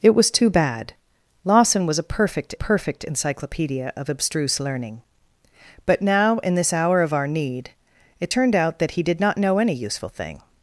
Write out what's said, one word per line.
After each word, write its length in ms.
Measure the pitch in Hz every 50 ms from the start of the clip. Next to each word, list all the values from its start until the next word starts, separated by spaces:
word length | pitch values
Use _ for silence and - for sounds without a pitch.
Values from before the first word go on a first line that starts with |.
It 140 | - 220 220
was 160 | 233 226 -
too 180 | - - 240 220
bad. 440 | 175 175 156 135 117 113 - - - _ _ _ _ _ _ _ _ _ _
Lawson 420 | 180 208 233 233 - - 196 180
was 140 | 160 151 156
a 40 | 160
perfect 500 | _ - - 214 190 - 156 - _ -
perfect 500 | - - - 214 190 - 165 - _ -
encyclopedia 880 | - 147 - - 147 139 - - - - - 160 143 135 131 127 135 -
of 140 | - 139 139
abstruse 500 | 143 135 - - - 160 147 135 - -
learning; 420 | 139 139 135 127 123 110 110 117 _ _ _ _ _ _ _ _ _ _ _ _ - - - - _
but 160 | - 185 -
now 380 | 202 196 196 202 208 220 226 226
in 160 | - 185 180
this 180 | 175 170 - 175
hour 280 | 165 165 175 185 180
of 120 | 170 151 151
our 140 | 143 139
need, 440 | 143 156 160 147 131 123 127 123 - _ _ _ _ _ _ _ _ _ _
it 140 | 175 -
turned 240 | - 254 262 254 214
out 240 | 185 160 165 160 -
that 120 | 170 151
he 120 | - - 165
did 160 | 170 175 160
not 160 | 202 208 -
know 220 | - 202 190 190 196
any 160 | 233 233 156
useful 340 | 123 117 101 - - - 90
thing. 320 | _ - 90 78 76 - _ _ _ _